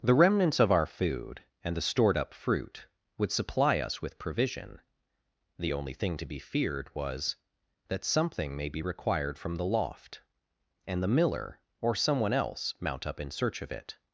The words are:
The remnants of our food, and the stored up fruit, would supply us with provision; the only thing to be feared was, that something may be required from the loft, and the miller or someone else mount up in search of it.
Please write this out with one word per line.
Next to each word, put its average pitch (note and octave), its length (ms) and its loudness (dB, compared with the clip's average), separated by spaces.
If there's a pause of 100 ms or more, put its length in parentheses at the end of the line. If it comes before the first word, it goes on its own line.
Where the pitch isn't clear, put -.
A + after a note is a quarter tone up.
The B2 120 6
remnants F3+ 440 6
of G#2 120 6
our E2 160 6
food, B1+ 540 -2 (220)
and E2+ 140 -2
the E2+ 40 -2
stored G2+ 360 4
up C#2+ 160 -2
fruit, - 540 -4 (320)
would G#2 120 0
supply C3 480 0
us A#1 220 -6
with - 160 -6
provision; E2 640 -4 (800)
the D#2+ 140 0
only C#2 200 -4
thing F2 240 -2
to D#2+ 80 -6
be C#2+ 140 -8
feared D2+ 560 -4
was, C2+ 400 -4 (520)
that F#2+ 160 -4
something A#2 520 0
may D2 120 -2
be D#2 140 -4
required D#2 580 -2
from E2+ 180 -4
the F2 100 -2
loft, G2 560 -4 (680)
and F2+ 160 0
the F#2 40 0
miller G2+ 520 0 (220)
or A#2 140 0
someone A#2+ 380 0
else - 460 -2
mount C#2+ 260 -4
up D2 140 -4
in C#2 100 -6
search - 320 -2
of C#2 100 -8
it. - 260 -10 (160)